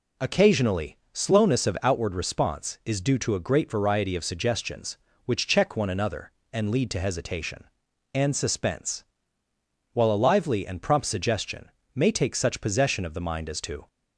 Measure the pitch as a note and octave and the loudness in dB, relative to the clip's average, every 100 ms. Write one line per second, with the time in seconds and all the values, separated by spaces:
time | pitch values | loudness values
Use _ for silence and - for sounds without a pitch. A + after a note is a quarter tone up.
0 | _ _ C3 - G#3 D#3 A#2+ F2+ D2+ - | _ _ -4 6 6 8 4 2 -2 -12
1 | _ - - G3 A3 B2 - F2 B2 C3+ | _ -8 4 6 6 4 2 0 0 2
2 | A2 F2+ - - B2 D2 - - - G#2 | 0 -2 -4 0 -2 -2 -10 -10 -6 -2
3 | F2+ C3 - G2 F2 C#3 - G#2+ G2+ G#2 | 0 0 0 -2 2 0 2 0 2 2
4 | G2 F2 - E2+ A#2 A2+ - - - - | 0 -2 -4 -2 -2 -2 -6 -10 -12 -14
5 | _ _ - - - - F#3+ - G2+ F#2 | _ _ -4 -4 2 2 2 -2 -2 0
6 | G#2 D2+ - _ _ A#2 G#2 B2+ B2 F2+ | -2 -4 -14 _ _ -4 0 0 -2 -2
7 | G2 E2+ - F2 D#2+ - - _ _ _ | -4 -4 -6 -6 -6 -12 -20 _ _ _
8 | _ C3 C#3+ C#3 C3+ - G#2 E2 - - | _ -2 0 0 -2 -2 -4 -4 -8 -10
9 | _ _ _ _ _ _ _ _ _ A#2+ | _ _ _ _ _ _ _ _ _ 0
10 | A2+ G2+ B2+ G3 E3+ G#2+ F2+ F2+ - D3 | 2 4 4 2 2 -2 -2 -8 0 0
11 | - G2 A2+ G#2+ - E2 - _ _ - | 0 -2 0 -2 -4 -12 -16 _ _ 0
12 | F#3 A3+ C#3 - B2 - - G2+ C#3 - | 0 2 -2 0 -2 -2 -2 0 0 0
13 | E2+ E2 E2+ D#2+ D#2 D#2 - C#2+ - _ | -4 -4 -4 -4 -6 -8 -8 -10 -12 _
14 | _ | _